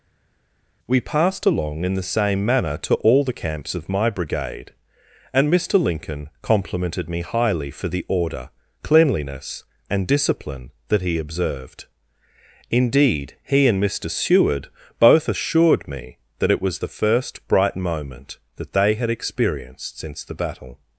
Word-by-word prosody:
We 130 0 +3
passed 170 +5 0
along 75 +3 0
in 95 - -1
the 95 -1 -2
same 100 +1 0
manner 95 - +1
to - - +1
all 130 +6 +4
the 125 -3 -5
camps 80 +1 -5
of 80 -2 -7
my 100 +4 +1
brigade; 75 - -5 0.6
and 135 +3 +3
Mister 180 +4 +3
Lincoln 80 - -3
complimented 90 -5 -1
me 85 0 -4
highly 95 -8 -1
for - - -6
the 90 0 -3
order, 85 -3 -2 0.3
cleanliness, 120 - +2 0.3
and 95 -2 0
discipline 70 - -1 0.2
that 105 -3 +1
he 85 -2 -1
observed. 75 -4 -5 0.9
Indeed, 125 - +2
he 140 -1 +4
and 100 -5 +2
Mister 100 -1 -1
Seward 70 -2 +2 0.3
both 135 +7 +7
assured 165 0 +3
me 65 -3 -10 0.2
that - - +3
it - - 0
was 95 -1 -1
the - - -5
first 115 +4 -1
bright 95 +1 +3
moment 75 -7 -6 0.2
that - - -10
they 100 +2 +3
had 115 +1 -3
experienced 70 - -3
since 75 -2 -8
the - - -10
battle." 65 -2 -7
95 Hz, 145 wpm, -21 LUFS, 75-120 Hz, 0.9 s, both